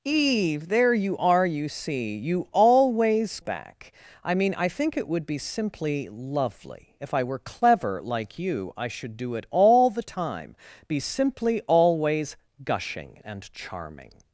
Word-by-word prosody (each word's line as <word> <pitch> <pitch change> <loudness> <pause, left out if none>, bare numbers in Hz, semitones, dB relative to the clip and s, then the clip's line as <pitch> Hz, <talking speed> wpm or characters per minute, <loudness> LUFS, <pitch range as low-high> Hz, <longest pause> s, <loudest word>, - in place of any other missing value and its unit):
"Eve. 235 - +1
There 240 +4 +4
you 195 -4 -1
are, 180 +1 +4
you 150 -4 -3
see, 120 -8 -5
you 170 +10 -3
always 225 -1 +4
back." - - -10 0.3
"I 175 - -1
mean 195 +1 +1
I 180 - +1
think 295 - -3
it - - -4
would 165 -1 -4
be 150 -1 -4
simply 155 - -5
lovely. 130 +1 -7
If - - -11
I - - +2
were 130 +2 -5
clever 235 - +1
like 115 -3 -6
you 170 - -5
I 120 - -5
should 110 +1 -10
do 120 0 -6
it 110 - -8
all 235 +7 +7
the 235 - -5
time, - - -8 0.3
be 155 -2 -2
simply 230 - -1
always 155 -3 +3 0.3
gushing - - -6
and 100 -2 -12
'charming.'" 75 -6 -13
165 Hz, 155 wpm, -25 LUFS, -, 0.3 s, all